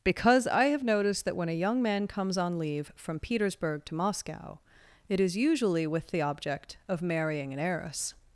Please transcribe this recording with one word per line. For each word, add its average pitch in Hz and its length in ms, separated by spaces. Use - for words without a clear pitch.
"Because 233 440
I 240 180
have 285 180
noticed 208 420
that 180 100
when 170 140
a 165 40
young 202 280
man 202 260
comes 190 300
on 175 200
leave 147 380
from 160 240
Petersburg 185 680
to 160 100
Moscow 175 640
it 190 100
is 185 160
usually 220 500
with 160 260
the 175 100
object 143 560
of 175 140
marrying 156 520
an 139 60
heiress." 160 540